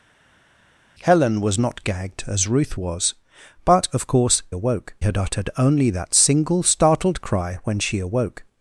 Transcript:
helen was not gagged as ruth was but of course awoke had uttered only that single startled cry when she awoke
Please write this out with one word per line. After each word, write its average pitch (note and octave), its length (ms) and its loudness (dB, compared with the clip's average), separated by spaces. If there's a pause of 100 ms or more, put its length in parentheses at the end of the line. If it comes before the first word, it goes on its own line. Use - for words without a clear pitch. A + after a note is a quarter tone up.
(1000)
helen C3 400 4
was G2+ 180 0
not A#2+ 240 -4
gagged F#2+ 440 -6
as G2+ 200 -2
ruth C3+ 300 -2
was F2 360 -4 (500)
but F3+ 280 4
of - 140 -4
course B2 420 2
awoke G2 520 -4
had A#2+ 180 0
uttered G2 380 -4
only C3+ 340 2
that F2+ 240 -6
single D#3 480 2
startled D#3+ 580 2
cry F2+ 440 -4
when G#2 140 -2
she G2+ 200 -4
awoke G2 460 -4 (160)